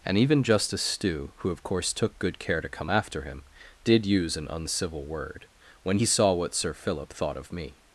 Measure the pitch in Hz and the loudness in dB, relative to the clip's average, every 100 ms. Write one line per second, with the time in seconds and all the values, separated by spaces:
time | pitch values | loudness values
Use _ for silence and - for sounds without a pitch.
0 | 90 98 135 147 113 104 - 95 - - | 2 2 6 4 6 4 2 -2 -4 -2
1 | 101 78 71 - 95 85 - 92 - - | -2 -2 -8 -6 -4 -4 -4 -2 -2 -2
2 | 110 - 92 - - 82 78 - 78 104 | -4 -2 -4 -4 -4 -2 -4 -8 0 0
3 | - 80 71 69 - - - - - 117 | 0 -10 -10 -12 -18 -20 -20 -6 4 4
4 | 98 98 82 82 76 82 80 - 90 78 | 6 2 2 -4 -6 -6 -6 -4 -4 -6
5 | 69 78 - - - _ - - 92 101 | -8 -8 -8 -12 -18 _ -20 -8 0 2
6 | 113 - 101 87 85 - 87 - - 78 | 2 6 4 4 0 -2 -4 -4 -4 -4
7 | 67 - 78 71 71 87 71 - _ | -8 -4 -4 -4 -10 -10 -10 -14 _